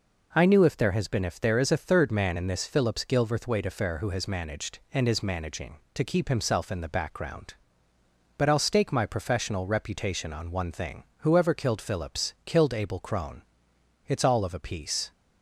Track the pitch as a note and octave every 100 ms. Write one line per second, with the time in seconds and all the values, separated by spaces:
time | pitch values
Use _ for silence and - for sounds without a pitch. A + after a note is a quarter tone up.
0 | _ _ _ D#3+ F3+ G3+ E3 - G#2+ G#2
1 | F#2+ A#2 F2+ - A#2 A2 C3+ - - F#3
2 | C3+ G#2+ F#2+ F2 F#2 F2+ - D3+ A#2+ -
3 | - B2+ A2 A#2 - A2 F#2 - G2 D#2
4 | G#2 F#2 - F#2 D#2+ C#2+ - - _ C#3
5 | A#2+ G#2+ G2+ F2 D#2 - B1+ - _ -
6 | C3+ F#3 - A#2+ - G2 - F2+ D#2+ F#2
7 | D#2 - C#2+ - - - _ _ _ _
8 | _ _ _ - D3 D3 - G#3 G#3 C3+
9 | G2+ G#2+ - A#2+ - G2+ F#2 G#2+ - F#2+
10 | G2+ F2 E2 D2+ E2+ F2+ F2 - E2 -
11 | - _ D#3 E3+ E3+ C#3+ C3+ A2 - F#2+
12 | D2 - - _ - E3 D3 A#2 G2+ F#2
13 | - G2+ D2 B1 _ _ _ _ _ _
14 | - C3+ C#3 A#2+ F#2 F2 - E2+ C#2+ -
15 | - _ _ _